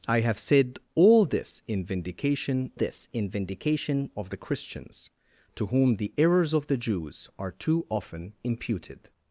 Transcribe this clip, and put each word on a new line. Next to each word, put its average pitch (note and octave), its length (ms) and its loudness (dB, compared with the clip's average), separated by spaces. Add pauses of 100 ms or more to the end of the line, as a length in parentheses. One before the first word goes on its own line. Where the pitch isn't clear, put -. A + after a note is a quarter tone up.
I A2+ 140 2
have A2+ 180 0
said C3 400 4 (160)
all G#3+ 300 8
this - 420 -2
in G2 180 -2
vindication B2+ 880 -2
this - 400 -4
in G#2+ 160 -2
vindication C#3 880 -2
of G2+ 120 -6
the - 60 -6
Christians, - 760 -8 (460)
to G#2 120 -2
whom C3 300 4
the G2+ 200 -2
errors E3 380 4
of D3 100 2
the C3+ 140 0
Jews F2+ 580 -4
are F#2+ 140 -4
too E3 400 -2
often F#2+ 420 -6 (100)
imputed. - 680 -4 (200)